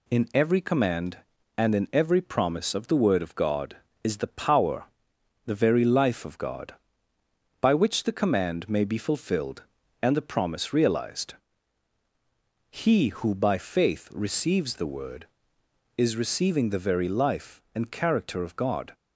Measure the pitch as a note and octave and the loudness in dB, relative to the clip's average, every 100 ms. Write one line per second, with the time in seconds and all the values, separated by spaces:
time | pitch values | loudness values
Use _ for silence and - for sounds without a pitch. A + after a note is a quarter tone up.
0 | _ A#2+ A2+ C3+ D#3 F#3 - E3 G2 E2+ | _ 0 2 2 2 0 2 0 2 0
1 | F2 - _ _ _ - A2+ G#2 G2 C#3+ | -4 -8 _ _ _ 0 2 2 2 0
2 | D#3+ F3+ F3+ - F2 E2 - G2 - D#3 | 2 0 0 -2 -2 -2 -4 -6 0 4
3 | G#2+ F#2 E2 - D#2+ D2 C#2 - _ _ | 4 4 0 -2 -2 -2 -6 -14 _ _
4 | A2 G#2 - - - D3 E2+ C2+ - _ | -6 -4 -6 -4 2 4 4 -2 -10 _
5 | _ _ _ _ - G2+ A2+ A#2+ A#2+ B2+ | _ _ _ _ -8 0 4 4 4 4
6 | C#3 A#2 E2 - C2 C2 - - _ _ | 2 -2 -10 -8 -8 -8 -12 -18 _ _
7 | _ _ _ _ _ _ B2+ D3+ G#3+ - | _ _ _ _ _ _ 2 4 2 0
8 | - A3+ F#3+ A2 F2+ E2+ G2 G#2 G2+ A2 | -4 -2 0 2 0 -4 -2 0 0 -2
9 | - D3+ - F2 C#2 C2+ - _ _ _ | -2 -4 -2 -2 -2 -10 -20 _ _ _
10 | A#2+ D3 D3 - F2+ D#2 - D3 C#3 D#2 | 0 0 0 -2 -2 -2 -2 2 2 2
11 | A1+ - - - _ _ _ _ _ _ | -4 -10 -10 -12 _ _ _ _ _ _
12 | _ _ _ _ _ _ _ - - G#3 | _ _ _ _ _ _ _ -2 4 4
13 | A#2+ - A2+ F#2+ G#2 F#2+ - - D3+ D#2+ | 2 0 -2 0 0 0 -2 0 0 0
14 | - - G#2 - D#3+ F#3+ C#3 - D#2+ C#2 | -10 -6 -2 0 0 0 -2 -6 -6 -6
15 | C2 C2 - _ _ _ _ _ _ - | -10 -12 -18 _ _ _ _ _ _ 0
16 | A#2+ A2+ A#2+ - F#3 D#3 A2+ G2 F#2+ F2+ | 0 0 -2 0 0 0 0 0 0 0
17 | F2+ G2+ C#3 G2+ - - _ A#2 A#2 - | 0 0 0 -2 -8 -20 _ -8 -8 -2
18 | E3+ C3 - F#2 F2 - B2+ D#2+ - - | -2 -2 -4 -6 -6 -4 -4 -4 -8 -18
19 | _ | _